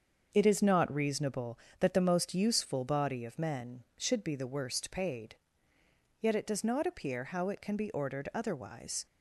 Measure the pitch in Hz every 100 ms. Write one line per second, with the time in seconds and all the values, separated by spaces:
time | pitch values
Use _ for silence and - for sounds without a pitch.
0 | _ _ _ 208 208 202 202 180 156 143
1 | 143 139 143 131 120 117 - - 185 185
2 | 180 175 - 180 220 226 - 135 127 147
3 | 143 127 117 - 160 135 120 123 - _
4 | - 247 170 139 127 143 123 - - -
5 | 185 123 107 - _ _ _ _ _ _
6 | _ _ 220 208 - 208 220 254 339 -
7 | 143 123 135 180 185 196 - 208 214 143
8 | 139 139 139 - 226 147 104 117 - -
9 | - _